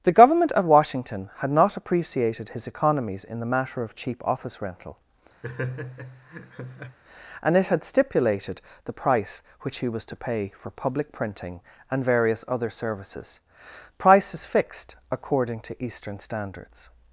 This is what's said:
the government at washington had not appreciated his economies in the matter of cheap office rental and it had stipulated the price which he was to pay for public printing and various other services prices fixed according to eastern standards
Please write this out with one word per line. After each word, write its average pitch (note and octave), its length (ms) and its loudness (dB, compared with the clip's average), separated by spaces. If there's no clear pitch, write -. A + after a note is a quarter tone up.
the F3+ 80 4
government D4+ 440 8
at F#3+ 100 2
washington C#3 720 4
had C#3 140 -4
not E3 260 4
appreciated A#2+ 720 -2
his - 160 -8
economies A#2+ 580 -2
in A#2 160 -10
the A#2 60 -6
matter B2+ 380 -2
of A2 100 -10
cheap - 320 -8
office - 340 -4
rental F2+ 380 -10
and E3 140 2
it F#3 120 4
had E3 140 0
stipulated A#2 800 0
the - 80 -10
price A#2+ 500 0
which - 160 -6
he B2+ 100 -4
was A2+ 180 -4
to - 100 -10
pay A2 380 -6
for - 160 -16
public C#3 420 -6
printing F#2 500 -8
and C3+ 140 -2
various A#2 440 2
other A#2 220 -2
services - 680 -6
prices F#3+ 480 6
fixed - 520 -2
according A#2+ 520 -2
to - 200 -10
eastern G#2+ 380 -8
standards - 680 -8